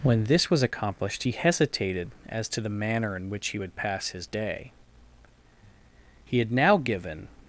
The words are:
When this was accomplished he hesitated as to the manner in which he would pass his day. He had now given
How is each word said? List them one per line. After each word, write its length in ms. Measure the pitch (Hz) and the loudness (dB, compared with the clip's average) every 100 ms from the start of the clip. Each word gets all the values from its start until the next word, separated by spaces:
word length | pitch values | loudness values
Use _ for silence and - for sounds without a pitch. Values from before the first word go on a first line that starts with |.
When 220 | 131 117 | 6 4
this 240 | 110 165 - | 4 2 4
was 140 | 160 | 2
accomplished 600 | 123 - 104 95 101 - | 2 0 -4 -2 -4 -2
he 100 | 127 | -4
hesitated 800 | - 170 170 151 - 95 92 85 - - | 2 0 4 0 2 -2 -2 -6 -12 -8
as 180 | 113 110 | -6 -4
to 120 | - | -4
the 80 | 107 | -4
manner 480 | 104 107 113 110 92 | -2 0 0 -2 -4
in 120 | 95 | -6
which 200 | 101 - | -6 -6
he 100 | 107 | -6
would 180 | 95 | -8
pass 340 | - 107 95 - | -4 -4 -4 -6
his 180 | 92 87 | -8 -6
day. 440 | 107 107 82 - - - - - - - - - _ - - - - - - - | -4 -4 -6 -10 -20 -20 -20 -20 -20 -20 -20 -20 _ -20 -20 -20 -20 -20 -20 -2
He 120 | 123 | 0
had 120 | 110 | 2
now 260 | 123 160 202 | 4 6 4
given 520 | 123 98 87 80 95 - | 2 -2 -4 -10 -12 -18